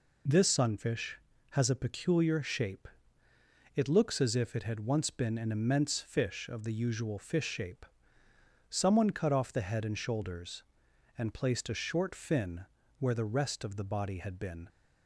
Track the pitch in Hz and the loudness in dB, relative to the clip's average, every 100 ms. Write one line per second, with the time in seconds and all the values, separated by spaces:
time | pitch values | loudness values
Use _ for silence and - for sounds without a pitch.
0 | _ _ 139 160 196 - 117 104 117 117 | _ _ 4 4 6 4 2 2 -2 -4
1 | - - _ _ _ - 127 127 123 - | -6 -12 _ _ _ 0 2 2 -2 -2
2 | - 170 165 160 135 - 107 95 - - | 2 4 4 0 -2 -2 -2 -4 -18 -20
3 | _ _ _ _ _ _ - - 120 180 | _ _ _ _ _ _ -4 -2 4 4
4 | 233 - 127 123 117 117 - 110 107 147 | 4 2 2 2 0 -2 -4 -4 0 0
5 | - - 117 113 110 107 113 139 143 - | 0 -2 -2 0 0 0 2 2 2 -2
6 | - - 107 - - 117 110 110 120 113 | -2 0 0 -4 -8 -6 -4 -2 -2 -2
7 | 113 101 - 165 - - 90 - - _ | -4 -6 -2 -2 -2 -6 -8 -10 -20 _
8 | _ _ _ _ _ _ _ - 185 214 | _ _ _ _ _ _ _ 2 6 6
9 | 214 - 156 139 127 139 92 110 107 107 | 4 2 2 2 2 -4 -2 -2 -2 -4
10 | - 110 95 87 87 - _ _ _ _ | -2 -2 -4 -8 -10 -14 _ _ _ _
11 | _ - 113 - 131 120 - 113 - 165 | _ -6 -6 -2 -2 -2 -2 -6 -2 -2
12 | 185 - - 147 92 85 92 _ _ _ | -2 -6 -2 -2 0 -8 -12 _ _ _
13 | 131 117 107 123 139 - 107 98 98 104 | -2 0 0 0 -2 -4 -6 -6 -4 -2
14 | 101 95 95 92 98 85 85 _ _ _ | -2 -4 -8 -6 -8 -8 -14 _ _ _